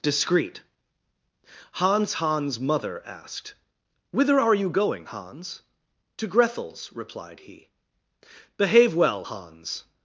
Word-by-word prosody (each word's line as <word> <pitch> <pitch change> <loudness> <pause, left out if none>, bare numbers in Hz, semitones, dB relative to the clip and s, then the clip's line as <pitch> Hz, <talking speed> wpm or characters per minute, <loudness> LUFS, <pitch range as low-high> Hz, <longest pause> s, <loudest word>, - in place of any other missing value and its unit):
Discreet 150 +4 +1 1.1
Hans 200 +3 +1
Hans' 150 -6 -2
mother 155 - -3
asked: 420 -1 -12 0.6
"Whither 280 0 +3
are 225 -4 +4
you 195 -3 -2
going, 205 +1 -1
Hans?" 115 - -12 0.6
"To 220 - -4
Grethel's," 235 +3 0
replied - - -12
he. - - -21 0.9
"Behave 230 0 +6
well, 170 - +2
Hans 85 -7 -10
180 Hz, 100 wpm, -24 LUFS, 145-225 Hz, 1.1 s, Behave